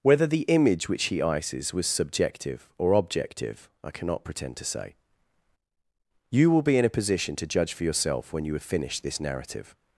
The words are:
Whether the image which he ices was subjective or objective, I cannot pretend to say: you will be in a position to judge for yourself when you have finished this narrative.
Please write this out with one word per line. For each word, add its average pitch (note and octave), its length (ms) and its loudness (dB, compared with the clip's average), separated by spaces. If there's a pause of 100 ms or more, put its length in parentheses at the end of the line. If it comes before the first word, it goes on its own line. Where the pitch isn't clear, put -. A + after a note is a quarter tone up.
Whether D3 220 6
the D#3 220 0
image C#3 420 4
which F#2 160 -2
he E2+ 160 -2
ices D2+ 540 -2
was F2+ 100 -2
subjective - 920 -4
or F2+ 160 2
objective, D#2+ 760 -2 (140)
I - 80 -10
cannot - 320 -6
pretend B1+ 340 -10
to - 80 -14
say: G1+ 300 -8 (1400)
you D#3 200 6
will D#3+ 100 6
be C#3+ 160 4
in B2 80 6
a A2+ 40 4
position G2 460 0
to E2 120 -6
judge E2+ 260 0
for - 100 -6
yourself D2+ 500 -2
when D#2 120 -4
you D#2 80 -4
have - 180 -6
finished D2+ 320 -4
this C#2 160 -6
narrative. C2 560 -8 (220)